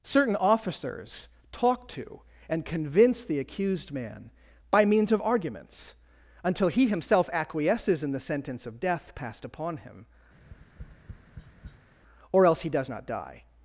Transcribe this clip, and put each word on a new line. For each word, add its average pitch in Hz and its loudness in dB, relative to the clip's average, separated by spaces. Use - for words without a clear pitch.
Certain 269 2
officers 185 -2
talk 247 0
to - -12
and 160 -2
convince 170 4
the 147 -2
accused 190 -4
man 110 -10
by 208 6
means 214 4
of 208 2
arguments 165 -4
until 185 2
he 254 4
himself 190 2
acquiesces 165 0
in 143 -2
the 131 -4
sentence 139 -6
of 117 -12
death 180 -4
passed 113 -10
upon 156 -8
him, 101 -18
or 190 8
else 165 6
he 165 -6
does 139 -2
not 120 -10
die. 82 -10